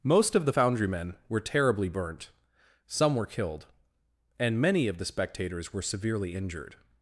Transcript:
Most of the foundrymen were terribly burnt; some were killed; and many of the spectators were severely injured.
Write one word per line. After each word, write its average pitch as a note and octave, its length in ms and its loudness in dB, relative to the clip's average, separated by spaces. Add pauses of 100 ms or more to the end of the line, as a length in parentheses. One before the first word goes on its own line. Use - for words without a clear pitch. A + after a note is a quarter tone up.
Most F#3 300 4
of F3 120 2
the C3+ 80 2
foundrymen G2+ 640 0 (100)
were A2 140 -2
terribly A2 480 2
burnt; E2 420 -6 (560)
some D3 300 2
were A2 80 0
killed; D#2+ 420 -6 (720)
and A#2 220 0
many E3+ 260 2
of F2+ 100 -2
the F#2 80 -6
spectators F2+ 680 -4
were G2 80 -4
severely G2+ 560 -4
injured. E2+ 400 -8 (260)